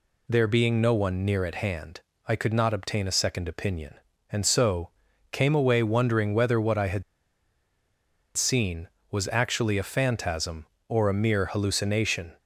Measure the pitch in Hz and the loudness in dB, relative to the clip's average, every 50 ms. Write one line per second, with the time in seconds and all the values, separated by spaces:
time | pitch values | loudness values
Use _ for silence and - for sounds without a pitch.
0 | _ _ _ _ _ - 117 117 113 104 113 120 117 117 117 113 113 117 120 107 | _ _ _ _ _ 0 2 2 4 4 4 4 4 4 2 4 4 4 4 2
1 | 101 92 92 92 95 101 101 95 92 85 82 - - 101 90 80 80 82 82 - | 2 0 0 0 0 0 0 0 0 -4 -4 -4 -4 -4 -4 -6 -10 -14 -18 -20
2 | _ _ _ _ _ - 113 - - 117 107 117 113 113 107 98 - - - 107 | _ _ _ _ _ -4 -4 -2 0 0 2 2 2 2 0 -2 -6 -4 -4 -4
3 | 98 95 - - - 95 - 95 90 85 80 - - 101 90 80 76 65 - - | -2 -2 -2 0 -2 -2 -2 -4 -6 -6 -8 -4 -4 -4 -4 -4 -8 -12 -16 -20
4 | _ _ _ _ _ _ - 104 98 - - - 123 107 92 87 85 - _ _ | _ _ _ _ _ _ -6 -2 0 0 2 2 2 2 2 -2 -6 -8 _ _
5 | _ _ _ _ _ _ - - 135 139 156 151 135 127 120 117 117 107 110 120 | _ _ _ _ _ _ -2 0 0 2 2 2 4 4 4 4 2 2 2 2
6 | 127 123 113 110 107 104 104 113 120 123 123 113 107 110 107 104 101 95 92 104 | 2 2 2 2 0 2 2 2 2 2 2 0 2 0 0 0 0 -2 -2 -4
7 | 98 _ _ _ _ _ _ _ _ _ _ _ _ _ _ _ _ _ _ _ | -6 _ _ _ _ _ _ _ _ _ _ _ _ _ _ _ _ _ _ _
8 | _ _ _ _ _ _ _ - - - 135 127 110 92 85 82 85 - _ _ | _ _ _ _ _ _ _ -4 -2 0 2 2 0 0 -2 -6 -10 -14 _ _
9 | _ _ - 101 92 - 113 113 123 - - - 120 107 104 98 95 - - 139 | _ _ -4 -4 -4 0 0 0 0 0 -2 -2 0 0 0 0 -2 -2 -2 0
10 | 135 127 120 - - 92 82 82 - 87 82 80 78 _ _ _ _ _ 117 113 | 0 0 -2 -2 -4 -4 -4 -4 -6 -8 -8 -12 -14 _ _ _ _ _ 0 2
11 | 107 101 98 101 110 113 107 101 92 - - 104 101 101 - - 104 101 104 110 | 2 2 2 2 2 2 2 2 0 0 -2 -2 0 0 0 -2 -2 0 0 0
12 | 110 - - - 87 85 - _ _ | 0 0 -2 -4 -6 -12 -16 _ _